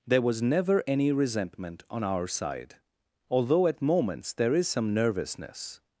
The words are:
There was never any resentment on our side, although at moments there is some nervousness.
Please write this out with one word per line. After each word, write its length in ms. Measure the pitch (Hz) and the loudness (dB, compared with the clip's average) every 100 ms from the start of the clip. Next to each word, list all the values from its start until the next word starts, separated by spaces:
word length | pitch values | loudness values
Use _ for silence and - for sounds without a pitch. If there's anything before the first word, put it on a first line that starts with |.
| - | 4
There 140 | 127 | 2
was 200 | 120 113 | 4 0
never 420 | 120 160 180 196 - | 0 2 2 0 2
any 240 | 139 143 | 0 2
resentment 720 | 139 135 110 90 - 90 85 - | 2 0 0 -4 -6 -10 -10 -8
on 140 | 117 | -4
our 240 | 101 95 90 | -2 -2 -2
side, 480 | - 76 65 62 - _ _ _ _ _ | -4 -4 -6 -10 -20 _ _ _ _ _
although 380 | 127 120 170 175 | 0 4 4 4
at 140 | - | 2
moments 520 | 143 175 113 69 - | 2 2 0 -4 -8
there 220 | - 117 | 0 2
is 120 | 156 175 | 2 0
some 260 | 127 110 | -2 0
nervousness. 880 | 104 117 95 76 - 73 - - - _ _ | 2 2 0 -6 -10 -12 -14 -16 -16 _ _